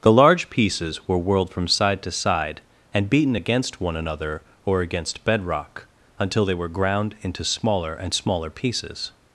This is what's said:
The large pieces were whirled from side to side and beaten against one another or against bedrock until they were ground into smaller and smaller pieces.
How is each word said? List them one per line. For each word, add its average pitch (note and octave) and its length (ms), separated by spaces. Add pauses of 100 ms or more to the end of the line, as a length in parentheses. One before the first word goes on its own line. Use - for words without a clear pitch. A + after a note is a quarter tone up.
The A2 100
large D3 380
pieces F2 580
were F#2 100
whirled F#2 340
from F2 160
side G2+ 360
to F2+ 80
side D#2 500 (320)
and G2+ 160
beaten C3+ 260
against A2+ 480
one E2+ 160
another D#2 460 (220)
or F#2+ 160
against F2 440
bedrock F2+ 640 (320)
until G2+ 260
they F#2 100
were E2+ 140
ground G2 520
into - 220
smaller F2 520
and F2 200
smaller E2 380
pieces. - 640 (220)